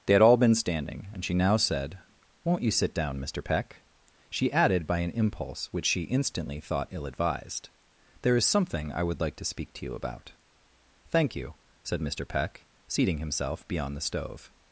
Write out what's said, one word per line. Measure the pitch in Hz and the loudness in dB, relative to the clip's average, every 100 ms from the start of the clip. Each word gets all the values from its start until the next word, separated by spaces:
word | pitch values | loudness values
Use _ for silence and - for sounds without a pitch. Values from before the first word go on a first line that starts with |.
They | - | 6
had | 98 | 8
all | 110 120 | 10 8
been | 120 | 6
standing, | 113 - 80 73 - 101 | 4 2 -2 -4 -8 -10
and | 98 | -8
she | - | -2
now | 90 92 110 | 2 4 4
said, | - 71 71 - - _ _ _ | 2 0 -2 -10 -20 _ _ _
"Won't | 170 180 | -2 0
you | 117 | 2
sit | - 92 | 0 0
down, | - 76 67 | -2 -4 -4
Mister | 67 - | -6 -8
Peck?" | - 82 - - _ _ _ _ _ | -2 -2 -2 -16 _ _ _ _ _
She | - 127 | -4 0
added, | 151 151 92 78 | 2 2 2 0
by | 85 | -2
an | 85 | 0
impulse | 117 107 - 67 - - | 0 0 0 -8 -8 -6
which | 90 - | -4 -2
she | 92 | -2
instantly | 78 127 139 - 73 73 | 0 0 -2 -4 -6 -8
thought | - 76 69 | -4 -4 -2
ill | 87 | -6
advised, | 71 65 85 71 - - - _ _ _ _ - | -8 -2 -2 -2 -8 -12 -14 _ _ _ _ -4
"There | 123 120 | 2 2
is | 113 | 4
something | 104 90 78 76 | 2 0 -4 -4
I | - | -2
would | 87 78 | -2 0
like | 80 - | -2 -4
to | |
speak | - - 78 | -10 -8 -10
to | - 65 | -8 -8
you | 60 | -6
about." | 64 58 - - _ _ _ _ _ _ - | -6 -8 -16 -20 _ _ _ _ _ _ -2
"Thank | 165 147 | 0 0
you," | - 64 - _ _ | -2 -8 -12 _ _
said | - 85 | -4 -2
Mister | 73 - | -2 -4
Peck, | 73 - 73 - _ _ _ | -2 -2 -2 -6 _ _ _
seating | - 110 78 | 0 0 0
himself | 78 - 69 73 - | -2 -2 -4 -4 -4
beyond | 85 69 71 | -4 -4 -6
the | - | -4
stove. | 87 - - - _ _ | -6 -6 -10 -18 _ _